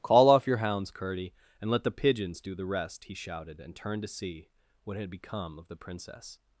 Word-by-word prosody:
'Call 125 Hz, +4 st, +9 dB
off 135 Hz, -3 st, +9 dB
your 130 Hz, -1 st, +3 dB
hounds, 105 Hz, -3 st, -1 dB
Curdie, 90 Hz, -1 st, -7 dB, 0.3 s
and 105 Hz, -, -5 dB
let 120 Hz, 0 st, +2 dB
the -, -, +1 dB
pigeons 105 Hz, -, +1 dB
do 95 Hz, -1 st, -9 dB
the 95 Hz, -, -7 dB
rest,' 95 Hz, 0 st, -4 dB
he -, -, -13 dB
shouted, 80 Hz, -1 st, -10 dB
and 85 Hz, +2 st, -16 dB
turned 105 Hz, 0 st, -6 dB
to 105 Hz, -, -6 dB
see 90 Hz, -5 st, -9 dB, 0.3 s
what 100 Hz, -1 st, -8 dB
had 100 Hz, -4 st, -7 dB
become 90 Hz, -4 st, -9 dB
of 85 Hz, -, -20 dB
the 85 Hz, -, -13 dB
princess. 90 Hz, +1 st, -13 dB
95 Hz, 220 wpm, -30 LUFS, 85-105 Hz, 0.3 s, Call